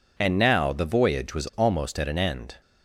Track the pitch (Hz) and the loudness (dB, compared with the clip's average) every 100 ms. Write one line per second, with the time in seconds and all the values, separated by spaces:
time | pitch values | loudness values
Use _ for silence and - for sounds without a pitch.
0 | _ _ 98 92 120 107 71 71 80 113 | _ _ 0 2 4 4 2 -2 -2 2
1 | 120 69 67 80 - - 113 85 69 - | 2 2 -4 -6 -8 0 0 0 -4 -4
2 | 73 80 92 65 57 - _ _ | -4 0 -2 -4 -12 -20 _ _